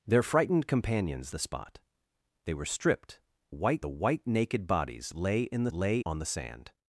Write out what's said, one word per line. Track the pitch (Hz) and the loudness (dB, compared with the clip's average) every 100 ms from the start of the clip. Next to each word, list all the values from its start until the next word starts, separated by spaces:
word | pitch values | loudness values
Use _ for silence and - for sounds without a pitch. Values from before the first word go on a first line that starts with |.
| - | 4
Their | 117 | 4
frightened | - 156 160 175 - | 6 2 4 2 4
companions | 127 107 113 87 65 65 | 0 2 0 0 -4 -8
the | 78 | -8
spot. | - - - - _ _ _ _ _ _ - | -6 -6 -10 -20 _ _ _ _ _ _ -6
They | |
were | 76 76 | -6 -6
stripped, | - 170 - - - _ _ _ | 0 2 2 -2 -20 _ _ _
white | 73 104 156 | -2 0 0
the | 73 | -4
white, | 69 107 156 - | 0 0 0 2
naked | 113 113 120 90 | 2 2 -2 2
bodies | 90 69 58 - | 0 0 -6 -10
lay | 78 92 107 | -4 0 0
in | 127 120 | 0 -2
the | 120 | -2
lay | 82 95 120 85 | 0 0 0 -2
on | 78 | -4
the | 78 | -4
sand. | 80 60 58 64 _ | -6 -6 -12 -18 _